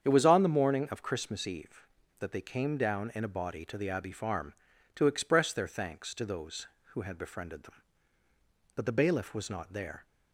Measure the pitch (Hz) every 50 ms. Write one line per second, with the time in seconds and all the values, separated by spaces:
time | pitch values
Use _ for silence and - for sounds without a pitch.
0 | _ 139 135 135 127 160 170 190 190 180 151 147 135 139 139 135 143 - - -
1 | - - 135 117 - - 110 - - 101 90 78 - - - - - _ _ _
2 | _ _ _ _ 104 95 - 95 - - - 127 131 147 151 135 123 107 104 98
3 | 104 113 - 110 113 107 92 95 90 87 82 80 82 - - 101 101 95 92 95
4 | 92 92 87 - 110 110 104 87 73 71 - _ _ _ _ _ _ _ _ -
5 | 151 143 143 - - _ 160 165 156 - - - 95 85 - - 98 85 78 -
6 | - - - - 113 101 98 85 78 80 - - - - _ _ _ - - 120
7 | 95 95 92 82 - - - 101 90 82 80 73 - - _ _ _ _ _ _
8 | _ _ _ _ _ _ _ _ _ _ _ _ _ _ _ - 113 127 113 123
9 | 143 175 175 127 95 - - 107 98 - 107 87 82 87 92 104 95 78 73 -
10 | - _ _ _ _ _